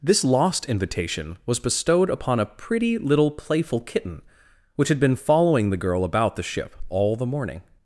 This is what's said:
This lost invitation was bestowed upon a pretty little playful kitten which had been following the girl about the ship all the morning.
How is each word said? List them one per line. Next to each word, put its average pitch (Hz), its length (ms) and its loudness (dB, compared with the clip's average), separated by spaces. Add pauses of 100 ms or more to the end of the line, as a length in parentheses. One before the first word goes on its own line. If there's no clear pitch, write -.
This 175 200 2
lost 143 420 2
invitation 90 800 -4
was 120 140 -2
bestowed 170 500 2
upon 123 300 -2
a 107 60 2
pretty 233 520 -4
little 147 340 2
playful 156 500 -2
kitten - 400 -6 (540)
which 143 140 0
had 147 100 2
been 131 160 4
following 151 540 2
the 98 80 0
girl 90 260 0
about 104 320 0
the - 80 -6
ship - 320 -8 (140)
all 101 260 0
the 123 100 -4
morning. 120 360 -6 (240)